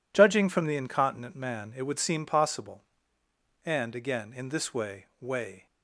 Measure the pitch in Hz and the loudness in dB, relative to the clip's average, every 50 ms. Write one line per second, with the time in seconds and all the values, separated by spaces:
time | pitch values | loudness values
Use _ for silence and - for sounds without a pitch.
0 | _ _ - - 202 214 190 214 196 185 - 185 165 151 147 143 131 123 - - | _ _ 8 8 8 8 8 4 2 4 2 0 0 0 -2 -4 -6 -2 2 2
1 | 135 135 113 117 120 123 - 135 131 127 120 110 104 107 117 131 131 139 147 - | 2 2 2 -4 -12 -12 -10 -8 -6 -6 -6 -6 -8 -10 -8 -6 -6 -4 -4 -4
2 | - - 165 156 151 - - 151 156 - - - 110 - 101 - _ _ _ _ | -2 -2 -2 -4 -2 0 2 2 2 2 -2 -10 -10 -14 -18 -18 _ _ _ _
3 | _ _ _ _ _ _ _ _ _ _ _ _ _ 170 160 139 117 117 113 120 | _ _ _ _ _ _ _ _ _ _ _ _ _ -4 -2 -2 -2 -4 -8 -8
4 | 120 135 131 117 104 107 127 127 131 131 147 160 - - - 123 107 101 98 101 | -4 -4 -4 -4 -6 -8 -12 -12 -10 -6 -6 -6 -6 -4 -4 -4 -4 -4 -6 -12
5 | - _ _ _ 127 123 131 123 113 98 95 95 _ _ _ _ | -18 _ _ _ -8 -6 -6 -4 -6 -8 -12 -18 _ _ _ _